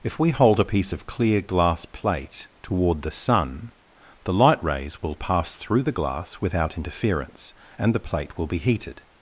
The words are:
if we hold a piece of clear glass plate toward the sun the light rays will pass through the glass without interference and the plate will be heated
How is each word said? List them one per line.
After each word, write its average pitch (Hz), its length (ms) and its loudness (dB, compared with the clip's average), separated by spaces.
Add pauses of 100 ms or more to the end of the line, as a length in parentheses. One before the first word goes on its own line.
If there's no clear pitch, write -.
if - 160 -6
we 165 120 4
hold 113 280 6
a - 60 4
piece 101 280 0
of 85 140 -6
clear 110 360 2
glass 87 420 2
plate - 640 -6 (140)
toward 87 400 0
the 80 80 -6
sun 90 640 0 (520)
the 92 100 -2
light 131 280 4
rays 71 400 -2
will 76 140 -4
pass - 400 0
through 120 260 0
the 139 100 -2
glass 73 500 -4
without 82 340 0
interference 82 800 -4 (240)
and 110 160 2
the 110 60 0
plate - 360 -6
will 82 120 -4
be 87 100 -4
heated 107 440 -2 (200)